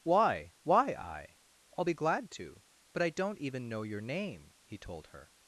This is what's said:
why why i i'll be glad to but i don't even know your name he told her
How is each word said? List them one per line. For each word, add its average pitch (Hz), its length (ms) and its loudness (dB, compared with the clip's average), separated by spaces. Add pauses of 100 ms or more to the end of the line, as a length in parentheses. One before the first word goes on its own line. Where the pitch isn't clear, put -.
why 170 500 4 (100)
why 214 300 6
i 78 440 -10 (400)
i'll 175 80 0
be 170 100 2
glad 175 380 0
to 80 300 -12 (320)
but 175 100 0
i 170 60 2
don't 190 300 -2
even 127 300 -4
know 110 140 -4
your 107 180 -4
name 123 520 -8 (100)
he 107 140 -12
told 85 300 -10
her 67 240 -18 (160)